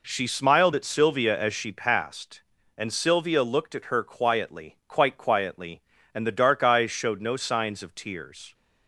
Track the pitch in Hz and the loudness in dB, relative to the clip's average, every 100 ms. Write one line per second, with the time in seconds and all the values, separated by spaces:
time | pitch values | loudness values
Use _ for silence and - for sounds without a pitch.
0 | - - 123 - 135 151 180 143 - - | -10 -6 -4 0 4 6 6 2 -4 2
1 | 151 139 110 104 107 - 113 95 120 110 | 2 4 0 2 -2 -2 -10 -4 0 0
2 | 78 - - - _ _ _ - 110 - | 0 -14 -18 -20 _ _ _ -8 -6 -2
3 | 165 175 170 156 120 139 - 139 - 120 | 0 0 2 0 2 -2 -4 -12 -4 -4
4 | 101 - 120 113 95 82 78 _ _ - | -4 -2 0 0 -2 -12 -16 _ _ 0
5 | 139 - - 104 95 - 87 82 _ _ | 0 0 0 0 0 -6 -12 -12 _ _
6 | _ 110 113 104 127 143 123 120 117 - | _ -4 -4 2 2 4 4 4 2 -2
7 | 123 101 113 127 - 117 110 101 92 - | -4 -4 -4 -6 -2 -2 -2 -6 -12 -12
8 | 107 87 67 - - _ _ _ | -10 -10 -12 -18 -20 _ _ _